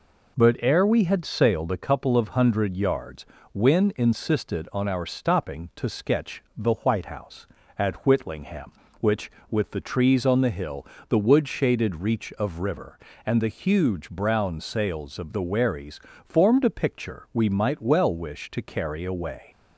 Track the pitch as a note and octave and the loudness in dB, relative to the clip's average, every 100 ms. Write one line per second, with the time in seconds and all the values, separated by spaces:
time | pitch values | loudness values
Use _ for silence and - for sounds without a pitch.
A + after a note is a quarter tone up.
0 | _ _ _ - A#2 A#2 B2 D#3+ G3+ A3+ | _ _ _ 4 4 4 2 2 4 2
1 | F3 F#3+ - - B2+ E2 E2 F#2 - C#3 | 2 0 -4 2 2 2 -2 -4 0 0
2 | C3+ A#2+ G#2+ B2+ B2 G#2+ G#2+ F#2 G2 C#2 | 2 2 2 2 2 2 -2 0 0 0
3 | B1 - - - - G2 A#2+ E3+ G3+ - | -6 -18 -20 -20 -12 2 4 4 2 2
4 | A#2+ A2+ - D#3 - E2+ D#2+ G2+ G2+ F#2 | 2 2 0 -2 -2 -6 -6 -4 -4 -4
5 | E2+ - - F3+ - D#2+ E2+ - B2 - | -6 -6 0 0 -2 -10 -12 -8 -8 -6
6 | - G2+ - - _ - A2+ A2+ C3+ G#2 | -4 -4 -4 -18 _ -4 -2 0 0 -2
7 | - D#2+ - - - _ _ - G2 - | -4 -14 -14 -20 -20 _ _ -2 -2 0
8 | C#3 C3+ - D#2 D2 D#2 B1+ _ _ _ | 2 2 2 -10 -10 -12 -14 _ _ _
9 | A2 G#2+ - - _ G#2+ G2+ G2+ - - | 0 0 -4 -20 _ -4 -2 -6 -4 0
10 | B2+ C3 C3 B2+ C3 F#2+ E2 C#2+ - - | 4 4 4 2 2 -2 -6 -6 -12 -20
11 | - A2+ G#2 D3+ C#3+ - B2+ A#2+ A2 D#2+ | 0 0 6 4 4 -2 0 2 0 0
12 | G2 A2+ - - G#2 E2 G2 F2 C2+ - | -2 -2 -6 -6 -6 -2 -6 -6 -12 -20
13 | - - - A#2 A2 - F3+ G3+ C#3+ F2+ | -20 -10 -2 0 0 -2 0 2 2 0
14 | - E2+ G#2 A2 G2 D#2+ - A2+ G#2 D#2+ | -8 -4 -2 0 -2 -4 -6 -2 -2 -4
15 | C#2+ - D#2+ A2 F2 G#2 B2 D2+ C#2+ - | -8 -10 -6 -4 -2 0 0 -2 -12 -18
16 | - - _ D#3+ G3 C4 B3+ - D#3 - | -20 -20 _ 4 4 4 2 0 -4 -4
17 | - - - A#2 A2 G2 A2 D3+ A2+ D#3 | -14 -14 -6 0 2 2 0 -2 0 2
18 | D3+ E2+ E2 - - - - - D#2+ D#2 | 2 -2 -6 -10 -10 -10 -6 -4 -4 -4
19 | F2+ F#2 E2 C2+ - _ _ | -6 -4 -6 -8 -18 _ _